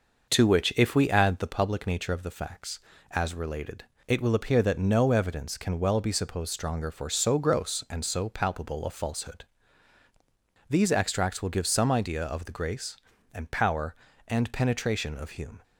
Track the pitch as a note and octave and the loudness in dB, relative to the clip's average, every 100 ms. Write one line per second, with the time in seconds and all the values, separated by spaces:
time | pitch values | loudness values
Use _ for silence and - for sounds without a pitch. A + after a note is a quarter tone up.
0 | _ _ _ - A2 F2+ - - A#2+ C#3 | _ _ _ 4 6 6 4 2 4 4
1 | C#3+ G#2 G2 F2+ - - G2+ G#2 - F2 | 4 4 4 2 -4 -2 -2 0 -2 -2
2 | - F2 F2+ - D#2 E2+ - - _ - | -2 -4 -4 -8 -10 -10 -12 -14 _ -20
3 | _ F2 E2+ E2+ D#2+ D2+ C#2+ - - _ | _ -2 -2 -2 -6 -6 -8 -12 -20 _
4 | - B2 A#2+ A2 - B2+ G2+ - F#2+ A2 | -2 0 2 0 4 4 4 2 4 4
5 | C3 A#2 F#2 D#2+ C#2 - - E2+ F#2 A2 | 6 4 2 -4 -8 -8 -4 0 0 0
6 | G#2+ - - F2+ D#2+ - D#2+ E2 D#2 - | 0 -2 -4 -6 -6 -4 -4 -4 -6 -6
7 | D2 - A2+ D3 D3 - - - - E2+ | -6 0 2 2 2 0 -2 -8 -6 -6
8 | - F2+ G#2+ - F#2+ E2+ D#2+ D2+ E2 - | -4 -4 -4 -2 -2 -2 -8 -6 -6 -6
9 | D2+ D2+ - - - _ _ _ _ _ | -6 -6 -12 -16 -20 _ _ _ _ _
10 | _ _ _ _ _ _ _ D3+ G3+ G2+ | _ _ _ _ _ _ _ 2 4 4
11 | G2 - F#2 - F#2+ F#2 F2 - B2+ B2 | 2 0 0 0 -2 0 0 2 4 2
12 | G2+ D#2 E2 D#2+ - E2 E2 A2 - - | 0 -4 -4 -6 -8 -6 -4 -4 -8 -12
13 | _ _ _ F#2 D#2+ - G#2+ D#2 D#2+ - | _ _ _ -12 -8 0 0 0 -4 -10
14 | - _ - A2+ A#2+ - B2+ A#2 A#2+ G#2+ | -20 _ -4 -2 0 0 0 2 -2 -2
15 | D#2+ D2 D2+ - D2 - _ | -4 -8 -10 -10 -12 -12 _